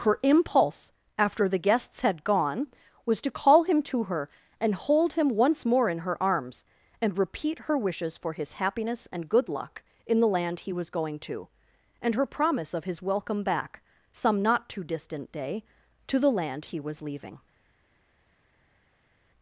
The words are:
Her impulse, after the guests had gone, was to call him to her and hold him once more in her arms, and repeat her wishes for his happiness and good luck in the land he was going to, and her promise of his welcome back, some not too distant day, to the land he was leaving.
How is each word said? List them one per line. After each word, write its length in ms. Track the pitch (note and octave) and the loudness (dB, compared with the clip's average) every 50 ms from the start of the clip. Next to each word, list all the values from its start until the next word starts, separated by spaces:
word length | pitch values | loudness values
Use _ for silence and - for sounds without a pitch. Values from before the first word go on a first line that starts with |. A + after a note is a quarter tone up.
Her 160 | - A3 G#3 - - | 2 2 0 2 4
impulse, 680 | C#4 C#4+ D#4+ F4 - - C#4+ - D3 - - - - _ _ _ _ _ | 4 4 4 4 4 4 4 4 4 0 -8 -12 -12 _ _ _ _ _
after 320 | - G#3+ G3+ - - G3+ | 0 0 0 2 0 0
the 120 | F#3+ F#3+ F3+ | 2 0 2
guests 420 | D#3+ G3 A3 B3 - - - - | 2 2 2 2 0 -6 -6 -2
had 220 | - A3+ F3 D#3 _ | -2 -2 -2 -2 _
gone, 460 | - G#3 F#3 D#3 C#3+ C#3 G3+ D4 - _ _ _ _ _ _ _ | 0 0 2 2 0 -2 -4 -6 -6 _ _ _ _ _ _ _
was 160 | A#3 A3+ - | -2 -2 -2
to 80 | - C#4 | -2 -6
call 360 | _ - - C#4 C#4+ E4+ D#4+ | _ 2 6 8 8 8 8
him 180 | E4+ E4 D4+ C#4+ | 4 2 0 0
to 220 | - - A#3+ A3 | 0 -4 -4 -2
her 260 | F3 F3+ D#3 C#3+ - _ _ _ _ _ _ | -2 -4 -4 -6 -8 _ _ _ _ _ _
and 140 | A3+ A3 G3 | -2 -2 -2
hold 400 | F3 - - D4 D4+ E4+ E4 - | -2 2 4 4 4 4 2 2
him 160 | E4 D4+ C#4 | 2 0 2
once 340 | A3+ G3 A#3+ C#4 - - - | 4 4 2 2 2 0 0
more 260 | A#3 A#3+ C4 B3 F#3+ | 2 2 2 2 2
in 100 | E3+ E3 | 0 -2
her 220 | E3 F#3 F3 - | -4 -6 -4 -2
arms, 440 | F#3 G3 F#3 D3+ B2 B2+ B2 - - _ _ _ _ _ _ _ | 0 0 0 0 -2 -6 -10 -10 -12 _ _ _ _ _ _ _
and 160 | A3+ G#3+ F3 F#3+ | -2 0 2 0
repeat 420 | F#3+ - - - - D4+ D#4+ - | -2 -2 -2 -4 -4 -4 -4 -4
her 160 | A3 - D4+ | -2 0 0
wishes 400 | C#4 G#3+ F#3+ E3 - F3 D#3+ - | 0 0 -2 -2 -2 -6 -6 -6
for 160 | - - E3 | -6 -6 -6
his 220 | D#3 E3 D3+ - - | -4 -4 -8 -8 -4
happiness 560 | - F#3+ F#3+ - A3+ G#3+ A3+ A#3+ - - - | -2 -4 -2 -2 -2 -4 -4 -4 -6 -8 -8
and 180 | - E3+ E3 D3+ | -8 -8 -2 4
good 200 | - A#3+ B3 - | 4 4 4 2
luck 340 | D3 C3+ B2+ - _ - _ _ _ _ _ | -6 -6 -6 -8 _ -20 _ _ _ _ _
in 140 | - A#3 A3+ | 0 2 4
the 80 | A#3 A3 | 4 4
land 320 | G3 F3 F3 E3+ F3 E3+ | 2 0 0 -2 -4 -6
he 120 | - G3 | -6 -6
was 180 | F#3 F3 E3+ - | -4 -4 -6 -4
going 280 | - E3+ D#3+ D#3 D3+ D3 | -2 -4 -2 -2 -4 -8
to, 300 | - - C3+ G#2 F2+ _ _ _ _ _ _ _ _ _ _ _ | -8 -8 -8 -8 -8 _ _ _ _ _ _ _ _ _ _ _
and 140 | - A#3+ G#3+ | -4 -2 0
her 120 | A3 C#4 | 0 -2
promise 480 | - - - D4 E4 D#4 G#3 D#3 - - | -4 -2 -2 0 0 0 -2 -2 -4 -6
of 100 | - - | -4 -4
his 180 | F#3+ F3 - | -4 -6 -4
welcome 400 | F3+ F#3+ F#3+ G3+ - - G#3+ G3+ | -2 -2 -2 -2 -2 -4 -4 -2
back, 400 | G3 G3 F3 D3 - - - - _ _ _ _ _ _ | 0 0 -2 -2 -4 -6 -14 -20 _ _ _ _ _ _
some 280 | - - - A#3 G#3+ G3+ | -10 0 0 2 2 4
not 280 | G3 A3 A#3+ A#3+ - - | 2 2 2 2 0 -6
too 160 | - G#3 F3 | -10 -10 -6
distant 480 | C#3+ E3 D#3 - - D#3+ D3 B2+ - | -6 -6 -6 -6 -8 -8 -10 -10 -10
day, 320 | - D3+ C3+ C3+ F3 A3 _ _ _ _ _ _ _ _ _ | -8 -8 -6 -6 -6 -8 _ _ _ _ _ _ _ _ _
to 140 | - - C4 | -2 0 2
the 100 | C4+ C#4+ | 4 4
land 360 | A#3+ F#3+ E3 D3 C3 D3 - | 2 2 -2 -2 -4 -6 -6
he 120 | - - - | -8 -8 -8
was 240 | C#3 D3 D3+ - | -6 -6 -8 -6
leaving. 380 | D3+ D3 C#3+ C#3+ - - - C#3+ _ _ _ _ _ _ _ _ _ _ _ _ _ _ _ _ _ _ _ _ _ _ _ _ _ _ _ _ _ _ _ _ _ _ _ _ _ _ _ _ | -8 -8 -8 -8 -10 -14 -18 -18 _ _ _ _ _ _ _ _ _ _ _ _ _ _ _ _ _ _ _ _ _ _ _ _ _ _ _ _ _ _ _ _ _ _ _ _ _ _ _ _